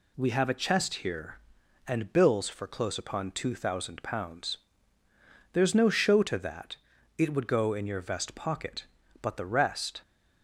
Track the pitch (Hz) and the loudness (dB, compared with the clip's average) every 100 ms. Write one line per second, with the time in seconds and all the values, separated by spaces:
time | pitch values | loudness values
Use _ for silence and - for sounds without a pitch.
0 | _ - 127 120 131 127 - 185 - - | _ -2 0 2 0 0 2 0 0 -4
1 | 95 82 - - - - _ _ - 120 | -4 -6 -10 -18 -20 -20 _ _ -6 -4
2 | 104 170 175 104 - - 98 - 110 - | 0 6 6 6 -2 -8 -12 -4 -4 -4
3 | - 101 95 - 131 113 107 92 87 85 | -6 -6 -6 -4 -4 -2 -4 -4 -6 -10
4 | - 113 87 85 - - _ _ _ _ | -6 -6 -6 -8 -10 -10 _ _ _ _
5 | _ _ _ - _ 175 185 214 226 - | _ _ _ -20 _ 2 4 6 4 4
6 | - 208 202 98 87 82 - - _ _ | 6 6 4 -2 -6 -10 -14 -16 _ _
7 | _ - 160 143 117 117 110 104 101 98 | _ -2 0 0 0 2 2 0 -4 -6
8 | 90 92 - - 160 156 - - - _ | -4 -6 -6 -6 -6 -4 -6 -10 -16 _
9 | _ _ 110 - 90 120 123 - - - | _ _ -6 -4 0 2 2 0 -8 -10
10 | _ _ _ _ | _ _ _ _